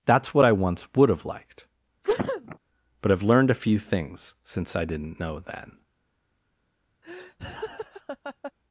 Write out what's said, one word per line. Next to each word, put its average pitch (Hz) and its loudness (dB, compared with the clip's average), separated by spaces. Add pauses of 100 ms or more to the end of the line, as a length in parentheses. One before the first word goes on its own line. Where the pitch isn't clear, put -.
That's 131 4
what 143 6
I 120 6
once 92 0
would 131 8
have 90 0
liked, - -14 (1300)
but 101 2
I've 95 2
learned 127 4
a 120 2
few 107 0
things 85 -6
since - -8
I 85 -2
didn't 80 -8
know 78 -6
then. - -16 (3000)